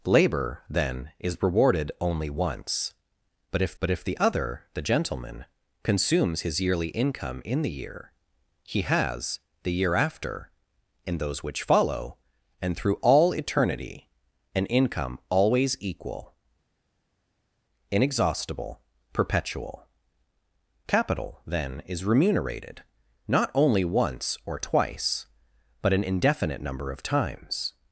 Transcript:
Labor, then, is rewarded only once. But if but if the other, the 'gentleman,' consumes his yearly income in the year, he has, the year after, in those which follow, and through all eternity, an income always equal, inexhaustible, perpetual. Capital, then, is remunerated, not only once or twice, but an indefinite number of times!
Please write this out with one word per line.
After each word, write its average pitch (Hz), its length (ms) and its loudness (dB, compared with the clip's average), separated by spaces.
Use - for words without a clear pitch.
Labor, 90 600 4
then, 67 520 -2
is 87 220 -2
rewarded 92 500 4
only 80 280 0
once. 73 680 -4
But 90 100 0
if - 180 0
but 85 100 -2
if 92 140 -2
the 92 160 -4
other, - 440 0
the 78 80 -4
'gentleman,' 113 640 -2
consumes 104 600 2
his 80 180 -4
yearly 90 300 0
income 120 560 -4
in 135 160 -2
the 123 100 -2
year, - 400 -12
he - 180 -2
has, 76 580 -2
the 90 80 0
year 87 240 2
after, 95 560 -4
in 87 120 -2
those 73 240 -4
which 73 220 -6
follow, 73 540 0
and 90 140 -2
through 101 240 0
all 147 340 6
eternity, - 760 -2
an 95 120 2
income 87 540 0
always 123 500 4
equal, 62 560 -8
inexhaustible, 87 880 0
perpetual. - 760 -2
Capital, 62 600 -2
then, 71 380 -4
is 92 220 -6
remunerated, 110 760 2
not 160 260 2
only 131 300 4
once 87 640 -2
or 78 120 -6
twice, - 680 -2
but 95 100 4
an 95 100 4
indefinite 92 600 0
number 67 280 -6
of 67 120 -8
times! - 720 -4